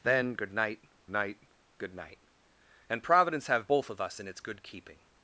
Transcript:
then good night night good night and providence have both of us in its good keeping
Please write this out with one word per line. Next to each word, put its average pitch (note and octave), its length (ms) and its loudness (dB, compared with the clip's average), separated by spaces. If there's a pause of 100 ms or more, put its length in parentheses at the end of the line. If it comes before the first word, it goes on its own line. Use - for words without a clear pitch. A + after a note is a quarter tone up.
then B2 300 4
good G2+ 200 -6
night G#2+ 280 -2 (280)
night G2+ 300 -2 (380)
good F#2 160 -8
night E2 260 -14 (720)
and A2+ 140 -2
providence E3+ 440 4
have A#2 200 2
both C#3+ 240 2
of G2 100 -10
us F#2+ 200 -4
in G2+ 80 -10
its F#2+ 120 -14
good G#2 220 -10
keeping E2 380 -16 (240)